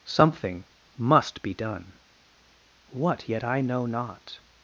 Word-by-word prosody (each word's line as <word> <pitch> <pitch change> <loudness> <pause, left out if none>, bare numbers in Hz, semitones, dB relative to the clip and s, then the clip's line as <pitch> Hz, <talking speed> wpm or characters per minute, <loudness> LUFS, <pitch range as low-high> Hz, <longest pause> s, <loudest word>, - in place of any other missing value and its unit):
Something 95 - +3 0.3
must - - +4
be 100 - -4
done. 100 -4 -7 0.9
What, 155 +5 -2
yet, 115 0 -3
I 125 +3 0
know 125 -1 -1
not." 115 -4 -7
120 Hz, 115 wpm, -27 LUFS, 100-125 Hz, 0.9 s, must